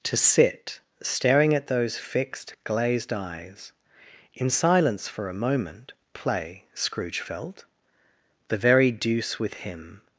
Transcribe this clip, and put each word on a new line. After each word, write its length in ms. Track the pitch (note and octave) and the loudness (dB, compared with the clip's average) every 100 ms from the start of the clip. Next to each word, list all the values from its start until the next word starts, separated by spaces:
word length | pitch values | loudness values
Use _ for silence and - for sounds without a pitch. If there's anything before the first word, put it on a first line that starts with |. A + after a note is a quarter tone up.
To 140 | - A#2 | -2 2
sit, 600 | - - A#2+ - - - _ _ | 4 6 4 2 -14 -14 _ _
staring 520 | - - B2+ C#3 D3+ | -8 0 4 4 4
at 140 | D3 C#3 | 2 0
those 300 | B2 A#2+ - | -2 -2 -4
fixed 580 | - C3 C3 - - - | -4 -4 -4 -8 -16 -16
glazed 500 | - A2+ A#2+ B2 - | -4 -2 0 0 -2
eyes, 580 | G#2+ F#2 E2 F2+ G2 - _ _ _ - - _ | -6 -6 -10 -14 -16 -20 _ _ _ -20 -20 _
in 160 | - B2+ | -4 -2
silence 580 | - E3 F3+ D3+ G2+ - | 2 4 4 4 0 -8
for 220 | - G2 | -8 -6
a 40 | |
moment, 600 | F#2 A#2+ C#3 F2 F#2 B2+ - _ | -2 0 0 -2 -8 -20 -20 _
play, 520 | - C3+ G2+ E2 F#2 _ | -6 -2 -2 -4 -14 _
Scrooge 460 | - - - F2 - | -8 -6 -4 -6 -6
felt, 460 | - F2 D3 - _ _ _ _ _ _ _ _ _ | -8 -8 -10 -14 _ _ _ _ _ _ _ _ _
the 100 | G#2 | 2
very 340 | A#2 C3 C3 | 6 8 6
deuce 480 | A2 A2+ A#2 - - | 2 0 0 -2 -4
with 160 | A2 | -6
him. 480 | - G#2+ E2+ E2 G2 _ | -6 -12 -12 -14 -20 _